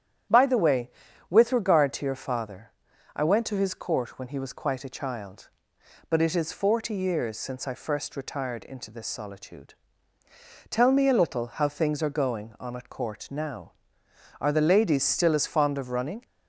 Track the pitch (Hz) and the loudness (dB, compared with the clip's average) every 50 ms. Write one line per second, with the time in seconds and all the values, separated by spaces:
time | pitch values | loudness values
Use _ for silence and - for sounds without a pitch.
0 | _ _ _ _ _ _ 214 240 269 247 262 220 170 156 135 127 120 - _ - | _ _ _ _ _ _ 6 6 6 6 4 4 4 4 4 2 -2 -6 _ -20
1 | - - - - _ _ 170 214 240 - 262 240 185 - 175 156 147 135 - - | -20 -20 -20 -20 _ _ 6 6 6 6 2 0 2 4 4 4 4 2 0 -4
2 | 151 135 135 - - - 123 117 113 95 98 92 113 _ _ _ _ _ _ _ | -4 -4 -4 -4 -4 -4 -4 -4 -4 -6 -10 -16 -18 _ _ _ _ _ _ _
3 | _ _ _ - 151 156 196 226 226 - 214 196 196 190 - _ - - 165 135 | _ _ _ -2 2 2 2 2 0 -2 -2 -2 -2 -2 -4 _ -4 -2 0 0
4 | 120 - - - 127 123 139 139 135 127 - - - 147 135 127 - 131 - - | -2 -4 -8 -10 -10 -6 -6 -6 -6 -6 -10 -6 -4 -4 -4 -4 -8 -12 -8 -6
5 | 147 135 123 113 101 95 95 - - _ _ _ _ _ _ _ _ - - - | -6 -6 -6 -6 -8 -12 -14 -18 -20 _ _ _ _ _ _ _ _ -20 -20 -20
6 | - _ 165 160 165 165 165 175 156 - - - - 202 220 226 - - 214 190 | -4 _ 0 2 2 2 0 -2 -2 -2 -6 -2 0 0 0 0 -2 -4 -4 -2
7 | 185 185 180 156 123 113 107 - - - 131 123 - 135 123 - - - 147 143 | -2 0 0 0 -2 -2 -4 -6 -8 -8 -8 -6 -6 -8 -8 -8 -4 -4 -4 -4
8 | - - - 139 127 - - 147 135 127 120 113 - - 135 127 - - 110 117 | -4 -6 -8 -8 -10 -8 -8 -6 -6 -6 -6 -8 -10 -12 -12 -12 -12 -12 -12 -10
9 | 107 - - - 107 101 98 95 - - 87 73 71 - - _ _ _ _ _ | -8 -8 -8 -6 -8 -8 -10 -12 -14 -16 -16 -16 -16 -18 -20 _ _ _ _ _
10 | _ _ _ _ _ _ - - - - - - - - - 220 240 254 269 277 | _ _ _ _ _ _ -20 -20 -20 -20 -20 -20 -14 -6 2 4 4 4 6 4
11 | 269 269 254 226 170 - - 123 117 117 - - 151 143 - - 160 151 151 135 | 4 4 4 4 4 2 2 -4 -4 -4 -2 -2 -2 -2 2 0 0 0 0 0
12 | 156 147 135 151 139 131 120 104 107 117 - _ - 120 123 123 - _ - - | -2 -2 0 0 0 0 0 -4 -6 -10 -14 _ -10 -8 -8 -8 -12 _ -8 -6
13 | 127 110 104 - - - 139 147 156 151 123 98 82 - _ _ _ _ _ _ | -6 -6 -6 -8 -12 -10 -6 -6 -6 -6 -6 -10 -12 -14 _ _ _ _ _ _
14 | _ _ _ _ - - - - - 147 143 151 151 160 185 208 226 175 151 135 | _ _ _ _ -20 -20 -12 -2 -2 0 2 4 4 6 4 4 4 4 2 2
15 | - - - - 175 165 156 147 - - - 160 147 147 143 139 131 127 123 123 | 2 0 0 2 2 2 4 2 0 0 0 0 2 2 0 -4 -4 -2 -4 -4
16 | 127 143 196 240 - _ _ _ _ | -2 -4 -8 -10 -14 _ _ _ _